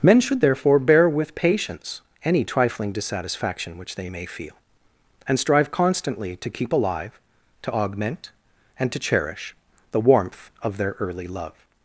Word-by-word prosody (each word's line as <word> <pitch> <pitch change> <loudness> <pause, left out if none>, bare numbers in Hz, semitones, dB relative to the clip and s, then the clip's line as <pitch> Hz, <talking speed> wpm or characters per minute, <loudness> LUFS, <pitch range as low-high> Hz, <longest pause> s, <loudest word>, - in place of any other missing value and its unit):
Men 195 - +9
should 260 +1 0
therefore 140 +1 +5
bear 160 +5 +7
with 155 0 -3
patience 180 +5 -1 0.2
any 165 -3 +2
trifling 120 -5 0
dissatisfaction 85 -2 -5
which 90 +1 -11
they 90 -2 -8
may 90 -1 -9
feel, 85 - -12 0.7
and 130 -1 +2
strive 145 -1 +3
constantly 140 - -1
to - - -7
keep - - -6
alive, - - -1 0.4
to - - -5
augment, 105 -1 -4 0.5
and - - -1
to - - -4
cherish, - - -2 0.4
the 110 - +1
warmth 120 -5 +3
of 105 -3 -4
their 100 -1 -2
early 90 -2 -6
love. 85 -4 -9
125 Hz, 150 wpm, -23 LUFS, 95-155 Hz, 0.7 s, Men